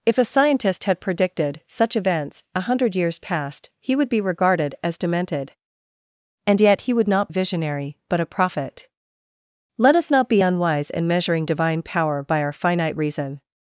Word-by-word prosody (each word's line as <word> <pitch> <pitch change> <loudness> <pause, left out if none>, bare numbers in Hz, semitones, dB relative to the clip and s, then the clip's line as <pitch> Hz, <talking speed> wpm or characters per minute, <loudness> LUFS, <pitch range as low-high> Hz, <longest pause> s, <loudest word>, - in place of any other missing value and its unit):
If 230 - +2
a 250 - +5
scientist 270 -7 +2
had 190 -3 +1
predicted 170 -5 -2
such 230 +1 0
events, 180 -9 -2
a 185 - 0
hundred 245 -1 0
years 170 -2 -1
past, 150 -6 -5
he 260 - -1
would 285 -2 +1
be 230 -3 +1
regarded 180 -6 +1
as 170 -1 -2
demented. 170 -5 -3 0.9
And 205 0 +4
yet 205 -2 +6
he 250 - -1
would 225 -2 +2
not 200 -1 +2
a - - -21
visionary, 155 -6 -3
but 175 - 0
a 170 - 0
prophet. 200 - -3 0.9
Let 260 +6 +6
us 340 -2 +2
not 265 -2 +5
be 215 -4 +4
unwise 175 -6 +1
in 170 0 -2
measuring 170 -2 +1
Divine 165 0 0
power 155 -6 -1
by 155 +1 0
our 145 0 -3
finite 170 -1 0
reason. 145 -2 -4
180 Hz, 175 wpm, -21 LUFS, 160-205 Hz, 0.9 s, yet